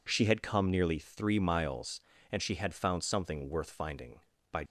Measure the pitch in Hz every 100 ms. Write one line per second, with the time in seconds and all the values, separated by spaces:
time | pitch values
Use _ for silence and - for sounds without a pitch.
0 | - - 107 110 - 104 95 92 87 78
1 | - - 104 107 87 85 78 62 - -
2 | _ - - 104 - 87 98 - 95 90
3 | - 104 87 78 69 80 76 - 78 69
4 | 62 57 _ _ _ 80 -